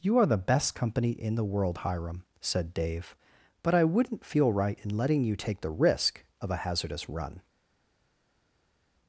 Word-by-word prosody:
"You 210 +6 +4
are 235 - +8
the 110 - +3
best 125 +10 +2
company 120 0 0
in 110 -1 -4
the 115 - 0
world, 100 -4 -1
Hiram," 85 0 -5 0.2
said 85 -2 -2
Dave, 80 +1 -4 0.5
"but 170 +1 +3
I 175 - +7
wouldn't 225 +8 +1
feel 145 -5 +3
right 100 0 -1
in 105 0 -5
letting 135 +4 +2
you 110 -3 0
take 100 0 -5
the - - -4
risk 80 - +3 0.2
of - - -6
a - - -1
hazardous - - -3
run." - - -8
110 Hz, 170 wpm, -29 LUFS, 90-145 Hz, 0.5 s, are